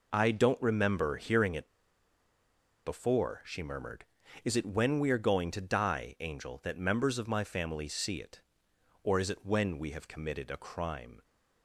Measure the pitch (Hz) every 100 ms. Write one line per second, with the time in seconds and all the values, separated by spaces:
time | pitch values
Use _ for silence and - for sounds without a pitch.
0 | _ 101 113 107 123 135 120 107 101 95
1 | 78 69 - 113 101 78 - _ _ _
2 | _ _ _ _ _ _ _ _ - -
3 | 120 127 67 - - - 76 69 62 -
4 | - _ - - 127 117 104 98 123 147
5 | 143 123 107 95 87 101 92 104 104 73
6 | 60 - 80 71 65 62 92 82 92 110
7 | 135 123 107 107 104 92 82 78 73 -
8 | - 82 50 - _ _ _ _ _ _
9 | - 95 95 95 95 107 101 78 78 76
10 | - - 78 73 67 71 - - 85 71
11 | 60 55 _ _ _ _